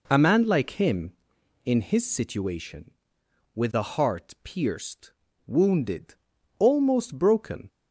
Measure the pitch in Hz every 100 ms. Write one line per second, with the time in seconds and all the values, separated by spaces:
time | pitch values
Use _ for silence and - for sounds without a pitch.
0 | - 139 156 220 226 175 - - 196 92
1 | 82 _ _ _ _ _ - 120 - 226
2 | - - 120 104 95 85 - 76 - _
3 | _ _ _ _ _ 107 117 113 104 -
4 | 135 87 _ - - 185 123 82 - -
5 | - _ _ _ - 127 196 180 107 87
6 | - _ _ _ _ _ 220 294 269 254
7 | - 127 185 220 - - - _ _